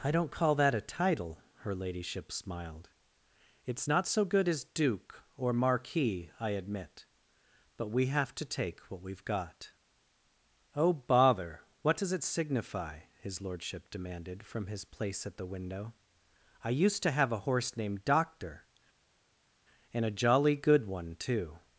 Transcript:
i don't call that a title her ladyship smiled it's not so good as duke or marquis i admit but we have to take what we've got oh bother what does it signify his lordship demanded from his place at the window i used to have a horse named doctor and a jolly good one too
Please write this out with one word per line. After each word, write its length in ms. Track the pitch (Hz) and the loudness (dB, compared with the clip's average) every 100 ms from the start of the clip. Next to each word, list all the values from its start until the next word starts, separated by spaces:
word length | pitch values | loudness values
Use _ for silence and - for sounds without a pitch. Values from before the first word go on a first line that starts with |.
i 80 | - | 2
don't 200 | 165 160 | 0 0
call 240 | - 160 | 2 2
that 180 | 143 143 | 6 4
a 80 | 117 | 2
title 600 | - - 185 175 85 78 _ _ | -4 0 0 2 -2 -8 _ _
her 180 | 107 | -4
ladyship 560 | 95 92 90 87 95 - | -2 -2 -4 -6 -8 -8
smiled 580 | - - 87 85 80 85 _ _ _ _ _ _ _ | -10 -8 -8 -8 -10 -16 _ _ _ _ _ _ _
it's 220 | - 123 - | -8 -6 0
not 220 | 156 190 | 0 2
so 160 | - | 0
good 240 | 196 196 180 | 4 4 4
as 160 | 151 | 0
duke 580 | - - 147 101 - - _ - | -4 2 2 2 -6 -20 _ -4
or 160 | 123 | 0
marquis 800 | 120 127 127 - 170 127 90 85 - | 2 4 2 0 0 0 0 -6 -6
i 120 | 110 | -2
admit 540 | 101 92 101 85 - - _ _ _ _ _ _ - | -2 -2 -6 -6 -16 -20 _ _ _ _ _ _ -8
but 140 | 107 | -2
we 160 | 117 131 | 0 2
have 280 | 147 135 - | 0 -2 -6
to 100 | 147 | -8
take 340 | - 95 - - | -4 -4 -4 -12
what 120 | 92 | -10
we've 240 | 92 98 - | -8 -8 -2
got 480 | 101 85 - - _ _ _ _ _ _ _ _ _ _ | -2 -2 -12 -20 _ _ _ _ _ _ _ _ _ _
oh 200 | 143 170 | 0 2
bother 720 | 160 - 127 131 98 85 82 _ _ | 2 4 6 8 6 -4 -12 _ _
what 160 | 147 160 | 0 2
does 160 | 185 | 0
it 100 | 180 | -2
signify 760 | - - 151 131 - 98 80 76 - _ | -2 -4 0 -2 -2 -6 -6 -10 -18 _
his 220 | 101 92 | -10 -6
lordship 480 | 95 90 - 92 _ | -6 -6 -8 -10 _
demanded 560 | 95 90 87 85 92 - | -8 -6 -8 -8 -10 -8
from 220 | 113 95 | -6 -6
his 180 | 104 - | -8 -10
place 400 | - 101 98 101 | -6 -6 -4 -10
at 100 | - | -8
the 140 | 90 | -8
window 440 | 92 92 95 110 - _ _ _ _ _ _ | -6 -6 -8 -10 -14 _ _ _ _ _ _
i 60 | 117 | -4
used 340 | 131 196 - | 2 2 2
to 80 | 170 | -2
have 220 | 139 131 | 0 0
a 100 | 110 | 0
horse 320 | 135 127 - - | 0 0 -2 -4
named 300 | 104 101 - | -4 -4 2
doctor 600 | 147 165 _ 87 73 _ _ _ _ _ _ _ _ _ _ _ _ _ | 2 2 _ -12 -12 _ _ _ _ _ _ _ _ _ _ _ _ _
and 120 | 120 | -2
a 60 | 113 | -2
jolly 460 | 104 120 131 147 143 | 0 4 6 4 2
good 300 | 151 151 104 | 6 6 4
one 280 | 92 85 | -6 -8
too 460 | 82 - 117 82 80 _ | -8 -2 -2 -2 -10 _